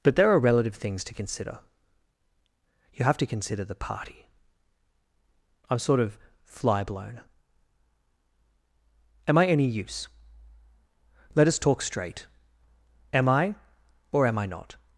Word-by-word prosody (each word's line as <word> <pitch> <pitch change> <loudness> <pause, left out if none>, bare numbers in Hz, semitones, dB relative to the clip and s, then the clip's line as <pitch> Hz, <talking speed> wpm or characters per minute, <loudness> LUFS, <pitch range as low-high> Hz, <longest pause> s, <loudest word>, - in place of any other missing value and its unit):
But 140 - +5
there 195 +4 +7
are 190 - +7
relative 120 -4 +3
things 100 -3 -6
to - - -11
consider. 105 -3 -8 1.3
You - - -3
have - - +4
to - - 0
consider 105 -1 -5
the - - -10
party. - - -10 1.4
I'm 125 - 0
sort 135 +2 +2
of 105 -3 -2 0.3
fly 100 0 -1
blown. 105 +4 -10 2.1
Am 155 - +5
I 175 - +8
any 155 -7 +3
use? 95 - -6 1.3
Let 150 0 +7
us 165 -2 +3
talk 140 -4 +2
straight. - - -6 0.9
Am 130 0 +4
I 175 +11 +3 0.6
or 140 -1 +4
am 115 -3 +1
I 105 - -3
not?" 90 -3 -13
120 Hz, 130 wpm, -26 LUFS, 105-145 Hz, 2.1 s, I